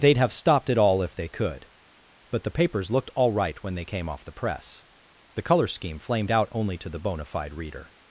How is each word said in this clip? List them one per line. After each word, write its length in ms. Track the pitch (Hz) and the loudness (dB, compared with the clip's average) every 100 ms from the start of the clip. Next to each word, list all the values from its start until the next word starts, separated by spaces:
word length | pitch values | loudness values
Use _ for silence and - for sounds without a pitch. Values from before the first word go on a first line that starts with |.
They'd 160 | 143 131 | 6 6
have 160 | 127 | 2
stopped 380 | - - 143 - | 2 4 4 4
it 80 | 117 | 4
all 240 | 104 95 | 6 4
if 100 | 87 | 0
they 140 | - 82 | -4 -8
could; 400 | - 101 65 - _ _ _ _ _ _ | -2 -4 -4 -16 _ _ _ _ _ _
but 120 | 113 | -4
the 60 | - | -2
papers 400 | - 170 104 92 | 0 0 0 0
looked 220 | 123 - | -2 -2
all 180 | - 123 | 0 2
right 300 | 104 90 - | 2 -2 -4
when 140 | 98 | -6
they 100 | 90 | -6
came 240 | 85 95 82 | -4 -6 -6
off 160 | 71 | -8
the 60 | - | -12
press. 520 | - 117 73 - - - _ _ _ _ | -6 -4 -4 -8 -10 -14 _ _ _ _
The 80 | - | -10
color 240 | - 175 113 | 2 2 2
scheme 320 | - 92 78 | -4 -8 -8
flamed 320 | - 117 104 | -4 -2 2
out 180 | 113 104 | 2 0
only 240 | 117 104 90 | -2 -2 -4
to 100 | 90 | -8
the 100 | 80 | -6
bona 240 | 98 82 | -4 -4
fide 300 | 73 85 73 | -6 -6 -6
reader. 400 | 76 78 65 - - _ | -8 -10 -12 -16 -20 _